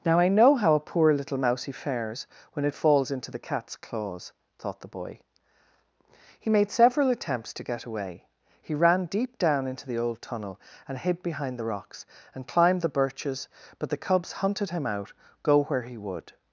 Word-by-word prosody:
"Now 165 -1 +4
I 175 +1 +6
know 230 +9 +8
how 195 - +4
a 150 0 0
poor 160 -3 +5
little 140 -1 -2
mousie 130 +1 0
fares 120 -3 -4 0.3
when 145 -2 -2
it 145 - +1
falls 145 -3 +3
into 130 -3 -5
the - - -8
cat's - - -5
claws," 100 -6 -7 0.2
thought - - -7
the - - -14
boy. - - -10 1.2
He - - -4
made 205 -1 +4
several 250 +4 +6
attempts 125 - -3
to - - -8
get 120 -1 -5
away. 100 -7 -7 0.4
He 155 - -4
ran 170 +3 +4
deep 240 +8 -3
down 145 -7 +2
into 130 +1 -7
the 120 -1 -2
old 120 -1 -2
tunnel 105 -6 -8 0.3
and 135 -2 -6
hid 180 +2 -1
behind 145 -8 -4
the 115 0 -3
rocks 100 -3 -8 0.3
and 130 -1 -10
climbed 175 +1 +4
the 165 -3 -1
birches, 135 0 -1 0.3
but - - -4
the - - -1
cubs 185 -1 -1
hunted 200 -1 -1
him 170 -4 -3
out, 100 -1 -4 0.3
go 145 -1 +5
where 130 -2 -1
he 120 0 -11
would. 100 -3 -8
140 Hz, 190 wpm, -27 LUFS, 120-175 Hz, 1.2 s, know